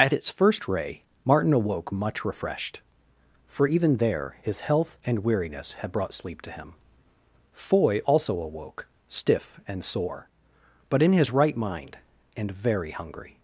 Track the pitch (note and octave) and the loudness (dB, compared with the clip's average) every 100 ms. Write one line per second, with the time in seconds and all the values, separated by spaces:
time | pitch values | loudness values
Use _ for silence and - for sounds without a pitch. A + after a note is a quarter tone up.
0 | C3+ C#3 - - G3 G#3+ - F#2 D2 - | 4 2 -2 4 4 4 -2 -2 -2 -10
1 | _ _ B2+ D3+ E3 C#3 G#2+ F2+ - G2 | _ _ 4 4 6 2 2 -4 -4 -4
2 | G#2+ - G#2 - - C#2 - - _ _ | -4 -4 -6 -6 -8 -8 -10 -12 _ _
3 | _ _ _ _ _ - C#3+ E3 E3 A#2+ | _ _ _ _ _ -2 2 4 2 2
4 | A#2 E2 C#2 - - - - D3+ E3 - | 2 0 -6 -8 -6 -4 0 0 0 -6
5 | - A2+ G#2+ G#2+ E2 C#2+ - - G2 G2+ | -4 -2 0 0 -2 -8 -10 -8 -6 -4
6 | F#2+ - F#2 D#2 - D#2+ D2+ - _ _ | -4 -6 -8 -12 -14 -14 -16 -20 _ _
7 | _ _ _ _ _ - - G3 C#3+ G#2 | _ _ _ _ _ -20 0 4 4 2
8 | - D3+ - F2+ D#2+ D#2 D2 - - _ | 2 2 2 -4 -4 -10 -12 -14 -16 _
9 | _ - - A2+ - - - F#2+ - G#2+ | _ 2 4 2 0 -18 -10 -4 -2 -2
10 | F2 - - _ _ _ _ _ _ C#3 | -4 -8 -16 _ _ _ _ _ _ 4
11 | E3 F#3 C3 C3 D3+ B2 G#2+ E2 - - | 4 6 4 4 2 0 -6 -6 -10 -20
12 | _ _ _ - G#2 F#2+ A#2 G#2 D#2+ - | _ _ _ -8 -6 -2 0 0 -4 -10
13 | E2 - - _ | -12 -14 -16 _